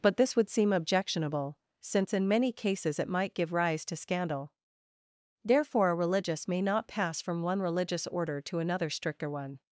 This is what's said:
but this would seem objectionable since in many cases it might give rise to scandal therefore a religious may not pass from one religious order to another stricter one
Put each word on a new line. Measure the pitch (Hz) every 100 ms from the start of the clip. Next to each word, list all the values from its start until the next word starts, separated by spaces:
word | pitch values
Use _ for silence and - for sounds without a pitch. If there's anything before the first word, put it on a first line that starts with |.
but | 208 185
this | 262
would | - 214
seem | - 208
objectionable | 185 160 190 - - 151 147 139 147 _ _
since | - 202 190
in | 196 190
many | 220 254
cases | - 208 190 165 147
it | 147
might | 180 190
give | - 165
rise | 175 175 156
to | -
scandal | 160 - 180 175 143 143 _ _ _ _ _ _ _ _ _
therefore | 214 269 302 233 185
a |
religious | 170 170 190 180 156 -
may | 180
not | 196 214 -
pass | 220 175 160
from | - 170
one | 170 196
religious | 185 170 180 170 -
order | 175 165 143
to | - 170
another | 165 185 160
stricter | - 165 - 151
one | 143 139 139 _ _